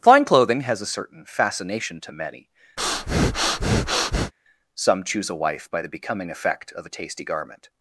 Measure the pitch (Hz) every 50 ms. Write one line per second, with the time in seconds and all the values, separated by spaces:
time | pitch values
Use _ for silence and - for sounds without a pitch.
0 | - 226 262 285 285 - 185 131 123 113 117 139 135 127 117 98 104 - - 101
1 | - _ - 82 101 - - - 117 104 - - 95 90 104 113 - - 82 78
2 | - - 73 78 80 73 62 62 _ _ _ _ _ _ _ - - - - -
3 | - - - - - - - - - - - - - - - - - - - -
4 | - - - - - - _ _ _ _ _ _ _ _ _ - - 120 95 95
5 | 92 - - 107 95 - 90 78 78 78 76 71 - - - 85 78 76 85 80
6 | - - 117 101 92 85 78 - - 92 - - - - - - 82 85 - -
7 | 85 78 - - 78 - 82 78 76 - - _ - _ _ _